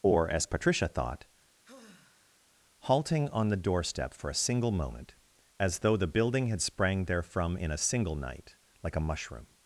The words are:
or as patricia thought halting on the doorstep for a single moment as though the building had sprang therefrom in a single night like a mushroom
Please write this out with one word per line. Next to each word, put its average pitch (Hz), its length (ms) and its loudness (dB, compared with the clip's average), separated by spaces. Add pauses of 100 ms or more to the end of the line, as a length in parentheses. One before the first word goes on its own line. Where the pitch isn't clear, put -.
or 85 260 6
as 82 160 0
patricia 90 420 0
thought 62 380 -6 (1500)
halting 143 500 2
on 110 180 0
the 104 80 2
doorstep 90 580 -2
for - 160 -8
a - 40 -8
single 120 380 0
moment 67 420 -4 (460)
as 95 200 0
though 110 160 4
the 95 120 2
building 120 400 2
had 110 140 -2
sprang 95 440 0
therefrom 87 520 -2
in 90 140 -2
a 76 80 -4
single 92 380 -2
night 65 400 -10 (260)
like - 140 -4
a 80 40 0
mushroom 78 460 -4 (200)